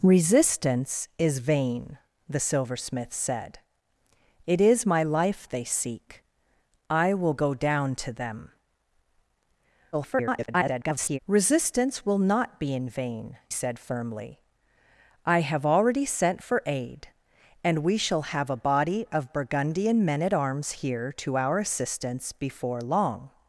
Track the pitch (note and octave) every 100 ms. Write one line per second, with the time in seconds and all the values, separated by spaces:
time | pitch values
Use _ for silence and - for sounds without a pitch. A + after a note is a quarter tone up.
0 | F#3 F#3 E3 B3 D#4+ - C#3+ B2 C3+ -
1 | - - E3 C3+ A#2+ D3+ C4 A#3+ C#3 C#3+
2 | _ _ - C#3 - C#3+ B2 B2 - B2+
3 | A#2+ - - A#2+ - - _ _ _ _
4 | _ _ _ _ - F3 G3+ A#3+ G3+ E3
5 | D#3+ D#3 F#3 G3 - B2+ A#2+ - B2+ A2+
6 | _ - _ _ _ _ _ _ _ D#3+
7 | F3+ G3 F3 C#3 D3 C3 D3 D3 C3+ B2+
8 | - A2+ A#2+ A2 - _ _ _ _ _
9 | _ _ _ _ _ _ _ _ _ D3
10 | C#3+ C4 A#3 A#3 - F3+ F3+ B2+ D#3 D3
11 | - C#3 - G#3 F#3 D#4 - - C4 -
12 | G3+ G3+ F#3+ G#3+ A#3+ - C#3+ C3 B2+ C3+
13 | B2 A2+ A2 C3 _ - B2+ A#2+ - B2
14 | A#2 G#2+ A2+ C3 _ _ _ _ _ _
15 | _ _ - E3+ D3 D#3 D3 E3 A#3 B3+
16 | C#4 - F3 F#3 - B3 - C#3 A#2+ C3
17 | - _ _ _ _ _ F3 D#3+ D#3+ G#3+
18 | - E3 C#3+ D3 C#3 B2+ C#3+ C#3 D3+ G3+
19 | - D#3 B2+ D3 C3 C#3+ D3 D#3+ G#3+ A#3
20 | F#3 C#3+ F#3 F#3 C3+ C3+ C#3+ - C#3 A#2+
21 | B2 - - C3 C3 F3+ G#3 - B2 -
22 | B2+ B2+ - - C#3 - B2+ A#2+ A#2+ F3+
23 | F3 G2 C3+ _